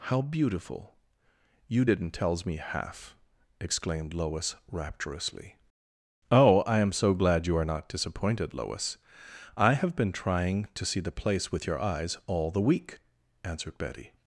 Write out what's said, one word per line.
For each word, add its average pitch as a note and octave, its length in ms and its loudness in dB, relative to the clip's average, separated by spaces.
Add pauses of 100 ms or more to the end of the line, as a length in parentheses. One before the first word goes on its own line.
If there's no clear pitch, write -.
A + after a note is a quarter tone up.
''How C3+ 240 0
beautiful! B2 640 -2 (720)
You B2 180 2
didn't F#2 300 4
tells F2 340 0
me E2 100 -4
half," - 580 -8 (460)
exclaimed D#2+ 520 -4
Lois, D#2+ 420 -2 (160)
rapturously." C#2+ 880 -8 (720)
Oh, A#2+ 300 8
I A2 180 2
am G2+ 140 4
so G2 220 4
glad F2 320 2
you E2+ 100 2
are D#2+ 80 2
not D#2 240 -4
disappointed, F#2+ 680 -4
Lois. - 420 -6 (600)
I A2 160 6
have E3+ 240 0
been G2+ 160 2
trying F#2 640 0
to F#2 100 -6
see - 160 -2
the E2+ 100 -4
place - 400 -2
with - 160 -4
your D#2 120 -2
eyes E2+ 380 -4 (100)
all E2 240 0
the G2 100 0
week," - 400 0 (420)
answered E2 360 -8
Betty. - 340 -8 (200)